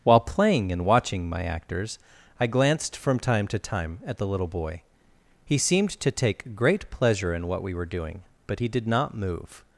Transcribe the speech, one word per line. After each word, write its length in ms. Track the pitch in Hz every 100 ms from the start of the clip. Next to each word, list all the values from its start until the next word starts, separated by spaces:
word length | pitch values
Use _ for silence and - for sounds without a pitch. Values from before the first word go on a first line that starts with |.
While 160 | - 117
playing 520 | - - 214 160 95
and 120 | 87
watching 460 | 90 120 - 95 85
my 140 | 85
actors, 560 | 87 82 - 87 110 - _ - - -
I 80 | 123
glanced 500 | 123 139 156 - -
from 220 | - 127
time 280 | - 110 101
to 100 | 107
time 400 | - 101 82 82 254
at 100 | 113
the 80 |
little 220 | 98 98 87
boy. 340 | 87 80 82 _ _ _ _ _ _
He 140 | - 139
seemed 320 | - 180 202 -
to 100 | 139
take 460 | - 120 95 131
great 340 | 101 123 196 -
pleasure 460 | - 123 101 90
in 120 | 85 87
what 140 | 90
we 140 | 95
were 100 | 87
doing, 360 | 85 90 80 85 - _ -
but 140 | 101
he 100 | 117
did 180 | 120 113
not 300 | 117 147 110
move. 460 | 98 85 - - _